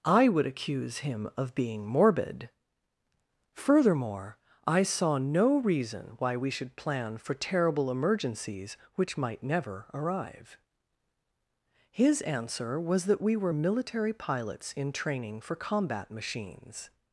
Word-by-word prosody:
I 225 Hz, +11 st, +8 dB
would 150 Hz, -, +3 dB
accuse 130 Hz, -2 st, -4 dB
him 115 Hz, -7 st, -5 dB
of 130 Hz, -1 st, -3 dB
being 115 Hz, -6 st, -3 dB
morbid. 180 Hz, -, +4 dB, 1.0 s
Furthermore, 125 Hz, -, +3 dB, 0.3 s
I 185 Hz, +3 st, +5 dB
saw 180 Hz, -6 st, +2 dB
no 180 Hz, -, +4 dB
reason 130 Hz, -, -1 dB
why 125 Hz, -1 st, -1 dB
we 135 Hz, +2 st, -2 dB
should 130 Hz, -1 st, -6 dB
plan 120 Hz, -7 st, -4 dB
for 145 Hz, -, -5 dB
terrible 160 Hz, -4 st, +1 dB
emergencies 120 Hz, -, -2 dB, 0.2 s
which 185 Hz, -3 st, -1 dB
might 125 Hz, -6 st, -4 dB
never 125 Hz, -, -3 dB
arrive. 170 Hz, +7 st, -5 dB, 1.3 s
His 285 Hz, +5 st, +4 dB
answer 125 Hz, -1 st, -3 dB
was 180 Hz, +2 st, 0 dB
that 205 Hz, 0 st, +3 dB
we 215 Hz, +3 st, +3 dB
were 185 Hz, -6 st, 0 dB
military 220 Hz, +7 st, 0 dB
pilots 125 Hz, -, -5 dB
in 140 Hz, 0 st, -4 dB
training 120 Hz, -8 st, -4 dB
for 165 Hz, +7 st, -6 dB
combat 180 Hz, -, -3 dB
machines. 110 Hz, -2 st, -9 dB
140 Hz, 125 wpm, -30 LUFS, 120-185 Hz, 1.3 s, I